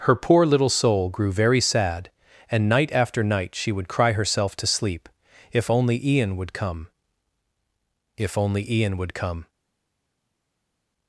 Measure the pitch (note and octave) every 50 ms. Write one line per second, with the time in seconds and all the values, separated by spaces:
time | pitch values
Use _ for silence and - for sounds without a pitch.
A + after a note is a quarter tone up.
0 | - - B2+ - - - E3+ E3+ E3+ D#3 C#3+ C3+ C3+ B2+ - - - A#2+ G#2 G2
1 | F#2 F#2 F#2 - G#2 G2+ F#2 G2 G#2+ A#2 B2+ B2+ - - - A#2 G2+ F2+ E2+ F2
2 | F2 - _ _ _ _ - - - _ A#2+ A2+ G#2+ G#2+ A2+ C3 D#3 D3+ - B2+
3 | B2 - - A#2+ G#2+ G#2 G#2+ G2 F#2 F#2 - - - A2+ G#2 G2 F#2 - - -
4 | A#2+ A#2 G#2+ G#2 G#2 - - A#2 G2+ F#2+ - - - - - - A#2 G#2 F2 D#2+
5 | _ - _ _ _ _ _ - - _ - B2 - - A2+ B2 B2+ A#2+ A#2+ B2
6 | - C#3 C#3 C#3 A#2 G2 F#2+ F2+ F#2 E2+ - - G#2+ F#2+ E2+ E2 D#2+ - _ _
7 | _ _ _ _ _ _ _ _ _ _ _ _ _ _ _ _ _ _ _ _
8 | _ _ _ - G#2+ G#2+ - G#2+ G2+ G2+ G2+ G2+ G2+ A2+ A#2 A2 A2 G2+ F#2+ F2+
9 | F#2 E2+ - - G#2 F2+ F2 E2+ E2 _ _ _ _ _ _ _ _ _ _ _
10 | _ _ _ _ _ _ _ _ _ _ _ _ _ _ _ _ _ _ _ _
11 | _